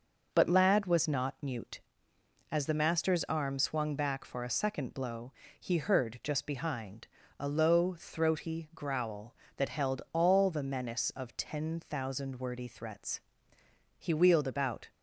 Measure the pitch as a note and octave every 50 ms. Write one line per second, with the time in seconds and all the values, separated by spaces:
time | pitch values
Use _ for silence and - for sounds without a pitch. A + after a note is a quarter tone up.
0 | _ _ _ _ _ _ _ E3+ - - F3 F#3 F#3 F#3+ G3+ G#3+ G#3 F#3 F3 E3
1 | - - D3 C3 B2+ C#3 - _ - C#3 B2+ A#2 - _ - - _ _ _ _
2 | _ _ _ _ _ _ _ _ _ _ D#3 D#3 C#3 - D3+ D3+ D3+ D#3+ F3 -
3 | - F#3+ F3+ E3 - - D#3+ D#3 C#3+ C#3 C#3 C3+ - - - D#3 D3+ D3+ D3 C#3
4 | D3 C#3+ C3+ C3+ - - - B2 A#2+ A#2+ - - - G#3+ - - C3+ A#2 - C3+
5 | C3 A#2+ A#2 A#2 A#2 B2+ _ - - - - _ - - F3+ E3 C#3 - G#3 D#3
6 | B2 A2+ A#2+ A#2 - - C#3+ - - - C#3+ B2 D3+ E3 C3+ A#2 A2 G2 F#2+ A2+
7 | - _ _ - - - _ - C#3 C#3+ D3 D3+ D#3 D#3+ E3+ E3+ F3 F#3 F3 E3
8 | - - - D#3+ D#3+ D#3+ D#3+ - - E3 D#3+ E3 D#3 D3+ - - D3 C#3+ C3+ B2+
9 | A#2+ A2+ G#2 G#2 G#2+ A2+ _ _ - - _ - C#3 B2 - D3+ C#3+ C3 C3+ C3
10 | - _ - E3 E3+ F3+ F#3+ G3 G3 F#3+ D#3 D#3 C#3 C3+ C#3 B2+ B2+ A#2+ A#2 -
11 | - - - - C3 A#2+ _ - - - - D3+ D#3 D#3+ D#3+ E3 - _ E3+ C#3
12 | C3 C3+ C3+ - C#3 C3+ C3 B2 B2+ B2 B2 B2 B2 A#2+ - - A#2 A2 G2+ -
13 | - - - - _ _ _ _ _ _ _ _ _ _ _ _ _ _ _ _
14 | - - D#3+ D3+ F3 F3+ F3 D#3 C3+ C3+ A#2+ C#3 C#3 B2+ A2+ - - - _ _